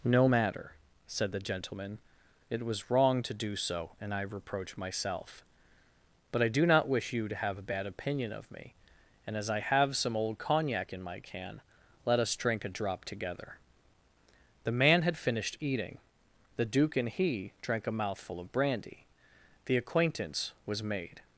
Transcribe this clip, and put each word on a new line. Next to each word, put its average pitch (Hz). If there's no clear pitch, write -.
"No 123
matter," 117
said 101
the 98
gentleman, 98
"it 117
was 113
wrong 131
to 120
do 104
so, 85
and 101
I 98
reproach 98
myself. 92
But 117
I 117
do 127
not 160
wish 127
you 110
to 101
have 101
a 98
bad 98
opinion 123
of 104
me, -
and 107
as 107
I 107
have 139
some 117
old 110
cognac 143
in 92
my 90
can, 95
let 120
us 113
drink 113
a 101
drop 92
together." 92
The 117
man 143
had 165
finished 113
eating. 135
The 120
duke 135
and 120
he 113
drank 113
a 110
mouthful 98
of 90
brandy; 131
the 131
acquaintance 123
was 104
made. 101